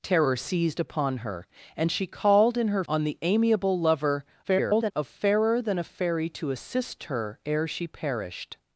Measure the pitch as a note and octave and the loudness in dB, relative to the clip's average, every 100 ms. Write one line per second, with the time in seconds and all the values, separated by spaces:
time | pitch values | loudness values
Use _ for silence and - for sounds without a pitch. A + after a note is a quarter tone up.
0 | - F3 C#3 B2+ - F3 E3 - D#3+ - | 2 2 2 0 -2 0 0 -2 -6 -2
1 | C#3 C3 A2 F2+ - - - - E3 - | -2 -4 -6 -8 -10 -20 -16 -4 -2 -2
2 | F#3+ - G#3 G3+ A3+ A#3 A3+ G3+ F3 D#3 | -6 -2 4 6 4 2 0 0 0 0
3 | D3+ - E3+ A3 A3+ G#3+ F#3+ F3+ E3 D#3 | 0 -2 0 2 4 2 2 2 2 2
4 | D3 C#3+ - _ - F#3+ G#2+ G#3+ A3 D#3 | 2 -2 -6 _ 0 2 4 2 0 -4
5 | D3 - G3+ G#3 A3 A#3 A3 F#3 E3+ - | -6 -2 0 2 2 0 0 -2 -4 -4
6 | F3 E3 E3 - D3 C3 - B3+ A#3+ - | -2 0 -2 -4 -4 -4 -4 -4 -4 -12
7 | - B2+ G#2+ G#2+ - D3+ D#3+ - E3+ - | -6 -4 -4 -6 -4 -2 -2 -6 -8 -6
8 | D3 A#2+ F#2 - - - _ | -4 -4 -6 -10 -14 -18 _